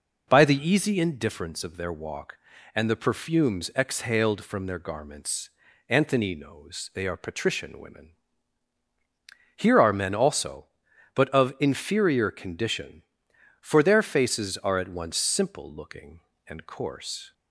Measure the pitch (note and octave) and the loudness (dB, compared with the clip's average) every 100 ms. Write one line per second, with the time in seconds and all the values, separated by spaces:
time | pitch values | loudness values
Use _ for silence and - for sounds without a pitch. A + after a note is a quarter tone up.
0 | _ _ _ C3 D3+ C#3 D#3 G3 G#3 G3 | _ _ _ 8 8 4 2 0 2 0
1 | E3+ B2+ A2 - E2+ D#2 F2+ F2 F2 D#2+ | -2 -2 -6 -4 -8 -8 -10 -8 -8 -6
2 | D#2 C#2+ C#2+ - _ - - A2 A2 A2 | -10 -10 -14 -20 _ -20 -8 -4 -2 0
3 | - A2 - E3 C#3 F#2+ E2 C3 C3 - | 0 -2 0 2 2 0 -4 -4 -4 -4
4 | B2 A2+ A2 G2+ - G2+ F#2+ F2+ E2 D#2 | -2 0 0 -2 -6 -8 -6 -8 -8 -10
5 | D2+ D2 - - - _ _ _ _ B2+ | -12 -12 -8 -8 -10 _ _ _ _ 0
6 | D3+ B2+ G2+ D#2+ D2 D2 D2+ - - - | 2 0 0 -4 -12 -20 -16 -14 -12 -6
7 | F#2+ E2+ - - F#3+ - C#2 C#2+ D2+ - | -6 -6 -10 -4 -4 -4 -10 -16 -18 -20
8 | D#2 _ _ _ _ _ _ _ _ _ | -20 _ _ _ _ _ _ _ _ _
9 | _ _ - - _ - G#3+ B3+ A2+ G2 | _ _ -20 -20 _ 0 6 8 6 4
10 | F#2+ G#2 C3+ - - C#2 _ _ _ _ | -2 2 2 2 -6 -12 _ _ _ _
11 | _ - C3+ C#3 B2+ - C#3+ C3 - G#3 | _ 0 2 4 2 2 0 0 -2 0
12 | F#3+ C3 G2+ - F#2+ E2 - - C#2+ F2 | 2 2 -2 -4 -12 -6 -4 -4 -8 -20
13 | _ _ _ _ _ _ - D#3 D3 G#3+ | _ _ _ _ _ _ 4 4 6 4
14 | G#3 C#3+ B2 - G2 - G2+ F#2+ F#2 F2+ | 4 0 0 0 -4 -4 -2 -2 -2 -8
15 | E2 - - - G3 - C#2+ D2+ D2 - | -6 -4 -2 -2 -2 -6 -14 -14 -14 -16
16 | D2 D#2+ _ _ - D#2+ - - G#2 B1 | -20 -20 _ _ -16 -16 -16 -10 -10 -8
17 | - - - _ _ | -12 -12 -14 _ _